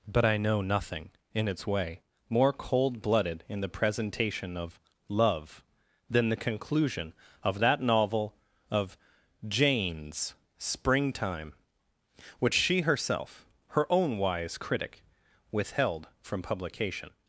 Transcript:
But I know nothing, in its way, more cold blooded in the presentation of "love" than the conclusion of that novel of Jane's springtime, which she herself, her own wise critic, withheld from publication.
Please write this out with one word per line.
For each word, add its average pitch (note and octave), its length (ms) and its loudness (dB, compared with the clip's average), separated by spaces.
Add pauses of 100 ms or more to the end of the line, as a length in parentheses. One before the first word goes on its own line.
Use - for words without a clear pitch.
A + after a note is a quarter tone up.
But A2+ 180 2
I G#2+ 140 4
know G#2+ 240 2
nothing, F#2+ 500 -2 (220)
in A2 140 0
its F#2+ 180 -4
way, F#2 360 -2 (260)
more C3 240 4
cold B2+ 500 -2
blooded G2+ 460 0
in G#2+ 120 -6
the G2 80 -2
presentation G#2 880 -2
of E2+ 240 -8 (280)
"love" G2+ 560 0 (460)
than A#2 200 4
the A2 80 2
conclusion A#2 760 -2 (300)
of G2 160 0
that C3 220 4
novel A2 540 2 (360)
of G2+ 260 -2 (500)
Jane's G2 880 0 (220)
springtime, A2+ 960 -2 (840)
which B2 140 2
she - 280 2
herself, - 680 -2 (220)
her - 220 0
own F3 260 2
wise F2 400 -2
critic, - 460 -6 (480)
withheld G#2 560 -2 (140)
from G2 200 -6
publication. F#2 680 -4 (180)